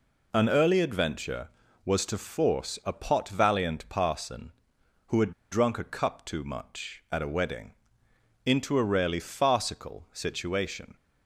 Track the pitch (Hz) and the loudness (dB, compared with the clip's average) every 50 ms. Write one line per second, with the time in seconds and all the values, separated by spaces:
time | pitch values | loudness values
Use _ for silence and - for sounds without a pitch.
0 | _ _ _ _ _ _ - 113 110 110 104 143 156 170 185 185 170 143 104 90 | _ _ _ _ _ _ 2 4 4 6 6 4 6 6 4 4 2 0 0 0
1 | 87 78 69 - - - 64 60 60 - _ _ _ _ _ _ _ 92 98 95 | 0 0 -2 -6 -6 -6 -6 -8 -8 -12 _ _ _ _ _ _ _ 2 2 2
2 | - - 110 98 - - - - 160 120 78 67 64 - - - _ 98 - - | 2 -2 -6 -6 -6 -8 -2 2 2 2 2 2 -2 -8 -10 -8 _ -8 -8 -8
3 | - - 147 117 - - 104 92 110 104 104 98 90 82 80 78 - - - 101 | 0 0 0 0 0 -4 2 4 4 4 4 2 0 -2 -2 -6 -8 -6 -2 0
4 | 90 82 78 - - - 64 - - - _ _ _ _ _ _ _ _ _ _ | 0 0 0 -4 -8 -12 -12 -12 -14 -16 _ _ _ _ _ _ _ _ _ _
5 | _ _ - 113 110 95 85 _ _ _ - 113 117 120 113 - - - - - | _ _ 2 2 2 2 -2 _ _ _ 2 2 2 2 2 -4 -8 -10 -4 -2
6 | - - - - _ - - 80 71 69 65 57 - - - - - - - - | -2 -2 -2 -6 _ -8 -6 -6 -6 -6 -8 -8 -10 -12 -14 -14 -14 -12 -14 -18
7 | _ _ 80 82 76 73 73 87 90 76 67 58 52 52 - _ _ _ _ _ | _ _ -4 -4 -2 -2 0 -2 -2 -2 -4 -10 -10 -16 -20 _ _ _ _ _
8 | _ _ _ _ _ _ _ _ _ 127 131 139 131 - 143 135 117 101 101 95 | _ _ _ _ _ _ _ _ _ 2 2 2 2 2 2 2 4 4 4 4
9 | 90 85 85 85 - - - - 143 135 127 113 - - - _ - - - - | 4 2 0 -2 -4 -8 -2 2 2 4 4 2 0 -4 -8 _ -12 -14 -14 -14
10 | - _ _ - - 87 - - - 87 90 98 98 90 - - - - - _ | -18 _ _ -6 -6 -6 -6 -4 -6 -2 -2 -2 -2 -4 -6 -12 -14 -16 -20 _
11 | _ _ _ _ _ | _ _ _ _ _